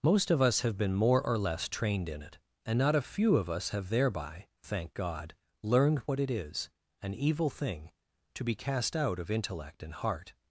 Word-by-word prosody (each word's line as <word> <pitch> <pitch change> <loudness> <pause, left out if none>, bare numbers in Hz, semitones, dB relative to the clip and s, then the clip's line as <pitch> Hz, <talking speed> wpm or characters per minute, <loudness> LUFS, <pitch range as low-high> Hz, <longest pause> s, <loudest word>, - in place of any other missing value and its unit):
Most 180 +5 +5
of 160 -5 +4
us 125 -4 +5
have 115 -5 -1
been 100 -3 +1
more 120 +6 +5
or 120 - 0
less 95 -5 -2
trained 100 -6 -1
in 75 -1 -8
it, 75 - -18 0.3
and 115 +2 +1
not 145 +3 +4
a 145 - +3
few 210 - +3
of 85 -6 -2
us 85 - -2
have 100 -2 -4
thereby, 100 - -1 0.2
thank 95 -6 -5
God, 85 -3 -5 0.3
learned 135 +7 +4
what 135 +1 -3
it 140 -1 0
is 90 -11 -4 0.3
an 100 0 -4
evil 150 +5 +1
thing, 90 - -6 0.4
to - - -6
be 120 -2 0
cast 135 +4 -1
out 140 - 0
of 85 - -7
intellect 95 -11 -4
and 80 +1 -11
heart. 75 - -4
110 Hz, 205 wpm, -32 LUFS, 85-135 Hz, 0.4 s, Most